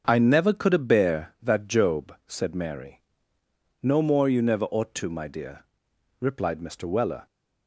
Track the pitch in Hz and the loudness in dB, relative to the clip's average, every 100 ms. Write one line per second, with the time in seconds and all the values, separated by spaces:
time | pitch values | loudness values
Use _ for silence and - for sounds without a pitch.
0 | - 117 117 147 185 202 196 175 123 113 | 4 4 6 6 4 0 0 0 4 4
1 | 90 78 82 _ 120 107 104 110 95 78 | 4 0 -6 _ -2 -2 0 2 2 0
2 | 69 - _ - 90 90 85 71 69 _ | -8 -20 _ -8 -6 -4 -8 -8 -14 _
3 | _ _ _ _ _ _ _ _ 127 147 | _ _ _ _ _ _ _ _ -2 0
4 | 156 143 139 127 117 107 104 110 110 - | 2 2 2 2 0 0 -2 -4 -4 -8
5 | 90 82 78 76 67 71 _ _ _ _ | -8 -8 -10 -10 -12 -16 _ _ _ _
6 | _ _ 127 131 87 80 82 - 87 101 | _ _ -6 -4 -4 -4 -10 -10 -4 -2
7 | 107 69 _ _ _ _ | -2 -6 _ _ _ _